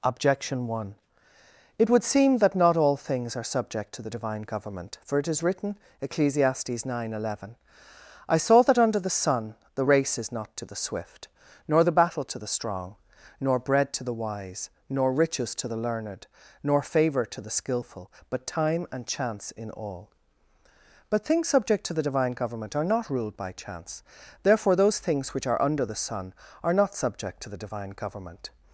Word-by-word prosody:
Objection 130 0 +1
one: 110 -3 -6 0.8
It 225 - +5
would 240 +1 +6
seem 275 -2 +5
that 200 -2 +5
not 170 -2 +6
all 145 -3 +4
things 130 -4 -4
are 120 - -5
subject 115 -4 -4
to - - -10
the 110 - -9
Divine 110 -2 -6
government. 105 -3 -9
For 140 - +1
it 145 - -3
is 160 0 -1
written 195 +3 -1 0.2
(Ecclesiastes 135 -4 0
nine 120 -3 -4
eleven): 110 0 -6 0.7
"I 165 - +4
saw 230 +8 +8
that 255 -2 +5
under 220 -3 +5
the 190 -1 -3
sun 120 -10 +1 0.2
the 135 - 0
race 140 0 +4
is 115 -2 -5
not 110 -3 -8
to - - -7
the - - -14
swift, - - -6 0.4
nor 160 +2 +6
the 175 - +3
battle 170 -2 +4
to - - -7
the 105 - -12
strong, 95 -3 -4 0.5
nor 130 -2 +2
bread 140 +2 +2
to 130 - -3
the 125 - -3
wise, 105 -4 -7 0.2
nor 130 -1 +1
riches 145 -4 0
to - - -3
the 115 - -5
learned, 115 -4 -6 0.3
nor 145 0 +3
favor 155 -5 +2
to - - -11
the 110 - -12
skillful, 120 -9 -3 0.2
but 130 0 -6
time 160 +2 0
and 125 -2 -8
chance 115 -7 -4
in 110 0 -12
all." 105 -5 -11 1.0
But 210 0 0
things 330 +2 +2
subject 265 - +3
to 175 - -5
the 160 - 0
Divine 135 -4 0
government 120 0 -6
are 150 - +1
not 225 +5 0
ruled 115 -6 -4
by 95 -1 -7
chance. - - -11 0.4
Therefore 200 -2 +5
those 200 +3 +4
things 140 -6 -2
which 135 0 -4
are 120 - +1
under 145 0 +2
the 110 - -9
sun 95 -1 -5 0.3
are 170 - +3
not 200 +1 +3
subject 105 - -4
to - - -10
the 105 - -12
Divine 105 -2 -9
government. 100 -3 -10
130 Hz, 185 wpm, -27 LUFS, 110-165 Hz, 1.0 s, saw